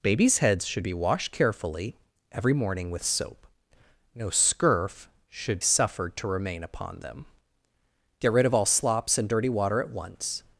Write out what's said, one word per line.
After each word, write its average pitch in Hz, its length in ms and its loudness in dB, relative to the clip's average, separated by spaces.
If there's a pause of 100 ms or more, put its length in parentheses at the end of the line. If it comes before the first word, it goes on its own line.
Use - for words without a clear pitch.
Babies' 151 360 4
heads 104 260 2
should - 180 -6
be 92 100 -4
washed 87 380 -2
carefully, 101 640 -2 (360)
every 120 220 2
morning 95 360 -2
with 87 140 -6
soap. - 420 -4 (720)
No 113 120 -8
scurf - 800 2 (220)
should - 320 -4
suffered - 560 0
to - 100 -6
remain 95 360 -4
upon 87 360 -10
them. - 260 -14 (960)
Get 120 120 2
rid 123 140 6
of 123 80 4
all 107 120 4
slops - 520 2
and 113 100 0
dirty 113 220 0
water 104 320 0
at - 80 -6
once. 95 540 -10 (160)